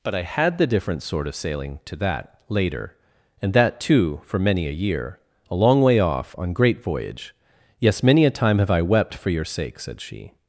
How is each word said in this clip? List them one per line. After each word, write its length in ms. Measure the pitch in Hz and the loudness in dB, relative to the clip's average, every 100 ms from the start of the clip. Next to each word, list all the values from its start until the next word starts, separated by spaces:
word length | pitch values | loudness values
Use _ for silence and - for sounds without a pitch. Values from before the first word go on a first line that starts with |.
"'But 120 | - | -4
I 80 | 95 | -6
had 340 | 87 - 165 170 | -4 -2 -2 0
the 100 | 151 | 0
different 360 | 107 - 80 | 0 -2 -6
sort 240 | - 85 73 | -4 -6 -6
of 80 | |
sailing 440 | - 82 73 69 71 | -6 -8 -6 -8 -12
to 100 | - 80 | -14 -6
that, 420 | 98 71 - _ _ | -4 -6 -10 _ _
later; 460 | 104 92 67 53 _ _ _ _ _ | -2 -2 -4 -10 _ _ _ _ _
and 120 | 98 | 0
that, 260 | 113 120 - | 2 2 0
too, 420 | - 143 85 73 | 2 2 2 -4
for 140 | - 98 | -6 -2
many 280 | 98 92 76 | 0 0 -2
a 40 | |
year; 480 | 76 101 76 62 - _ _ _ | -4 -4 -4 -6 -14 _ _ _
a 60 | |
long 260 | 90 113 139 | 2 4 4
way 180 | 131 117 | 4 4
off, 360 | 87 65 - - | 2 0 -6 -8
on 160 | 87 | -6
great 280 | 87 123 - | 2 2 2
voyage.' 520 | - 69 50 60 - _ _ _ _ _ | -4 -6 -6 -12 -16 _ _ _ _ _
"'Yes, 240 | 113 - | 0 4
many 220 | 123 151 | 4 6
a 40 | 147 | 4
time 300 | - 113 101 | 4 2 4
have 120 | 98 | 4
I 100 | 87 | 2
wept 340 | 85 107 - | 4 2 0
for 140 | - 98 | -4 -4
your 160 | 82 | -2
sake,' 340 | 78 - 69 - | -4 -6 -8 -10
said 200 | - 57 | -14 -14
she. 320 | - 53 50 _ | -14 -16 -18 _